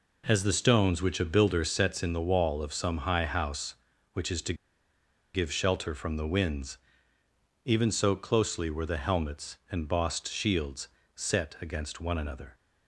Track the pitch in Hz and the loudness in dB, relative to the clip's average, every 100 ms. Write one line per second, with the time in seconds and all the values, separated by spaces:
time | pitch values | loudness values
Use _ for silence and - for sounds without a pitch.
0 | _ _ - 104 101 - - 117 98 82 | _ _ 2 2 4 4 6 6 6 2
1 | 92 - 85 98 104 87 80 - 95 - | 0 0 2 4 4 4 0 0 0 0
2 | 90 85 85 92 82 76 76 - 90 82 | -2 -2 2 2 2 0 -6 -4 -4 -2
3 | 78 87 80 87 76 71 - - _ _ | -2 0 0 -2 -4 -6 -10 -12 _ _
4 | _ - - 87 - 87 _ _ _ _ | _ -8 -4 -6 -4 -8 _ _ _ _
5 | _ _ _ 95 82 - 95 92 - 73 | _ _ _ -2 -2 0 0 0 -2 -6
6 | 85 78 78 95 90 73 67 - _ _ | -4 -4 0 0 0 -2 -8 -14 _ _
7 | _ _ _ _ _ _ - 113 117 - | _ _ _ _ _ _ 0 2 2 2
8 | 101 95 - 113 104 - 82 78 82 82 | 2 2 2 2 2 -2 -4 -4 -4 -2
9 | 80 90 76 73 - - _ 92 76 85 | 0 0 0 -6 -12 -16 _ -6 -2 0
10 | 82 - - - 107 90 71 67 - _ | 0 -4 -8 -2 0 0 -2 -10 -14 _
11 | _ - - 101 76 - 82 78 76 - | _ -10 -2 -2 -2 -10 -8 -6 -6 -6
12 | 82 85 73 69 69 _ _ _ | -4 -2 -4 -8 -16 _ _ _